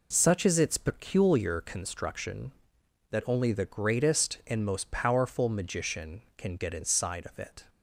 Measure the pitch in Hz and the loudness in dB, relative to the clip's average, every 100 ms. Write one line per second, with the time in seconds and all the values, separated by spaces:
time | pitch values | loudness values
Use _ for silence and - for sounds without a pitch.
0 | _ - 165 180 196 165 151 - - - | _ 2 4 6 4 4 2 2 -2 -4
1 | - 190 196 147 90 85 - 90 85 - | 0 4 6 4 2 -4 -6 -10 -10 -6
2 | 80 - - 101 123 - _ _ _ _ | -6 -6 -8 -8 -10 -12 _ _ _ _
3 | _ 110 - 123 123 104 95 - 104 117 | _ -4 0 2 2 0 -2 -2 0 2
4 | 151 151 - - - 117 104 95 - - | 2 2 0 -4 -4 -2 -2 -2 -4 -2
5 | 120 123 127 - 120 104 90 87 - 87 | 2 2 0 0 0 0 -4 -4 -4 -6
6 | 80 92 _ - 101 90 87 82 - - | -10 -14 _ -10 -8 -4 -6 -4 -2 0
7 | 90 87 - - - - - _ | -2 -6 -10 -12 -14 -14 -20 _